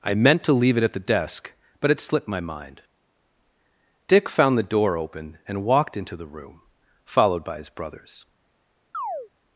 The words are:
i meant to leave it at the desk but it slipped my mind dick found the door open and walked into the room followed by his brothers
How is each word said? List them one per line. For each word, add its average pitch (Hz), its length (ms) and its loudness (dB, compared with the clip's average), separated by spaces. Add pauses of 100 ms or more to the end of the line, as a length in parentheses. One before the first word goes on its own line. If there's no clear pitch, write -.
i 101 120 0
meant 131 300 4
to 151 80 4
leave 123 240 4
it 113 60 2
at 113 100 0
the 98 60 -6
desk 92 540 -2 (260)
but 143 120 2
it 147 80 2
slipped - 280 -2
my 101 120 -4
mind 73 420 -10 (1300)
dick 196 220 4
found 135 280 4
the 104 140 -2
door 104 260 2
open 80 400 -8 (100)
and 101 160 -6
walked 131 320 0
into 95 220 -8
the 82 100 -14
room 73 360 -18 (420)
followed 92 400 2
by 80 120 -8
his 78 120 -14
brothers - 560 -14 (1300)